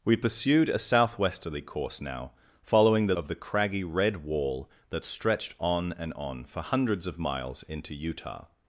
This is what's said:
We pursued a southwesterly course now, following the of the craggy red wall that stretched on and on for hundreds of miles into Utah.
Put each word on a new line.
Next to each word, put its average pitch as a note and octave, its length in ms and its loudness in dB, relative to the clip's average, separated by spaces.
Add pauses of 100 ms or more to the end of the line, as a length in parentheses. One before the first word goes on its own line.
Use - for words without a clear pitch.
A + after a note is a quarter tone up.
We A2+ 120 6
pursued C3+ 540 2
a - 100 0
southwesterly G2 800 0
course - 400 -6
now, C2 300 -8 (300)
following A2 460 6
the F#2+ 80 4
of E2 120 -2
the F2+ 80 -4
craggy G2 480 -2
red F#2 420 0
wall C#2 440 -2 (200)
that E2 160 -6
stretched - 540 -2
on F2 380 0
and E2 180 -6
on C2+ 300 -8
for - 160 -8
hundreds G#2+ 460 0
of E2 120 -6
miles C2+ 440 -4
into D#2 320 -8
Utah. D2 500 -8 (240)